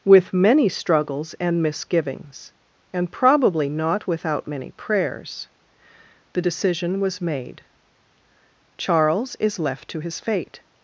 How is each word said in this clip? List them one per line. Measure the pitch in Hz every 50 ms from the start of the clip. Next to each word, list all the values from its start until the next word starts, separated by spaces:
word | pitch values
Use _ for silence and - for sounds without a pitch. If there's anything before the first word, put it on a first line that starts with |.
| _
With | 196 196 190 185 - -
many | 180 180 208 262 311 269
struggles | 185 - - - - 165 151 151 - 139 143 160 160 -
and | _ 175 175 170 170
misgivings, | 160 156 151 - - _ 180 170 151 143 131 - - 143 - - - - _ _ _ _ _ _ _ _
and | - 180 180 180
probably | - - 254 254 294 294 269 208 170 160 147
not | 143 147 156 160 160 175 208 -
without | - 165 165 - 165 151 - -
many | - 147 135 131 -
prayers, | - - - - 214 196 170 135 - - - - - - - _ _ _ _ _ _ _ _ - - - - _ _ _ _ _ _
the | 175
decision | 165 175 165 - - 185 175 - 175 170 190 196
was | 196 190 190 -
made. | 180 170 156 135 123 127 - - - _ _ _ _ _ _ _ _ _ _ _ _ _ _ _ _ _ _ _ _ _ _
Charles | - - - 170 160 156 156 160 202 262 254 - -
is | - 214 - -
left | 160 139 131 - - -
to | - 160
his | 151 170 156 -
fate. | - 226 220 185 139 - - - _ _ _ _